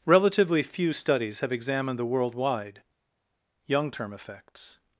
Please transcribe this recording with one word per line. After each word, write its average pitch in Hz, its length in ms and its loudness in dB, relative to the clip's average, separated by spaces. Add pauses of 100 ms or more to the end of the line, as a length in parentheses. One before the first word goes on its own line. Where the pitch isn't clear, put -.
Relatively 180 580 6
few 170 320 -2
studies 117 480 0
have 127 100 -2
examined 131 480 -2
the 120 60 -2
worldwide, 120 720 -2 (880)
young 139 240 0
term 107 220 -10
effects. - 680 -14 (180)